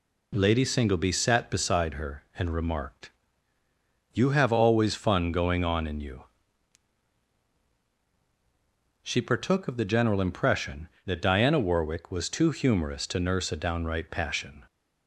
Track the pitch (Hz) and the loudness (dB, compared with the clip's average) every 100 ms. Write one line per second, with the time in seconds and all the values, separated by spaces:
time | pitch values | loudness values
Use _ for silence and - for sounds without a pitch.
0 | _ _ _ 101 98 113 131 - 110 92 | _ _ _ 2 4 4 2 2 2 2
1 | 92 85 - 117 - 95 - 90 82 73 | 0 0 2 0 0 -6 0 0 0 -4
2 | 73 71 _ - 87 82 82 78 71 _ | -10 -10 _ -6 -4 -2 -2 -4 -8 _
3 | - _ _ _ _ _ _ _ _ _ | -20 _ _ _ _ _ _ _ _ _
4 | _ - 135 147 127 113 117 110 107 - | _ 0 2 4 4 4 4 4 2 0
5 | - 95 87 85 87 90 85 82 78 76 | 2 2 2 0 0 0 0 -2 -4 -8
6 | 71 64 - _ _ _ _ _ _ _ | -10 -14 -18 _ _ _ _ _ _ _
7 | _ _ _ _ _ _ _ _ _ _ | _ _ _ _ _ _ _ _ _ _
8 | _ _ _ _ _ _ _ _ _ _ | _ _ _ _ _ _ _ _ _ _
9 | - 127 - 120 - 190 190 120 101 113 | -4 -2 0 -4 0 -2 -2 -6 0 2
10 | 117 101 92 - 135 104 - 71 78 _ | 2 2 -2 0 0 0 -2 -12 -16 _
11 | - 85 95 95 123 160 92 85 78 80 | -8 -2 2 4 4 2 2 0 0 -6
12 | - 90 - - 160 135 135 101 76 71 | -6 -8 -6 0 0 2 0 2 0 -6
13 | - 92 90 92 - 82 87 85 82 82 | -6 -2 0 -2 -4 -4 -4 -2 -2 -4
14 | 80 - 80 - 71 71 - _ _ _ | -6 -6 -4 -6 -10 -18 -20 _ _ _